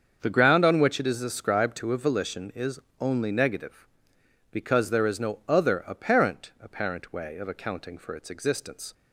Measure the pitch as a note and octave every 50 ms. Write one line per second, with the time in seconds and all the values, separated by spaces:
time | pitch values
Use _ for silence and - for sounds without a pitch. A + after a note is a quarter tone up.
0 | _ _ _ _ - A2+ G2 B2+ B2+ C3+ D#3 F3 F3 E3 E3 D#3+ D3 C3+ - -
1 | C3+ C3 A#2+ A#2 B2 A#2+ - - - - G2+ G#2 A2+ A#2 - - - A2+ B2+ B2
2 | B2 D3 C3 G#2 F2 - - F#2 F#2 G#2 - A#2+ B2 C3+ C3 - _ _ _ _
3 | B2+ C3 C3 B2 A2+ G#2+ G2+ A2+ C3+ C3+ G2+ F2+ D#2 C#2+ _ - - _ _ _
4 | _ _ _ _ _ _ _ _ _ _ _ A2 - - C3 B2 A2 F#2+ A2+ A2+
5 | A2 G#2+ G2+ F#2+ A#2 A2 G#2 - _ - D3 F3+ F3 C3+ G2 E2+ - - G2 _
6 | - - A#3+ B3+ E3 G2+ E2+ - - - _ _ - F#2+ - - G#2+ F#2+ F2+ F2
7 | - - - F2 E2 D2+ D#2 F2 G2+ F#2+ F2+ - - A2+ F#2+ E2+ - F2+ E2+ D#2+
8 | - - E2 D2+ _ - - E2+ - C#3 C3+ - _ - C#2 - - - - _
9 | _ _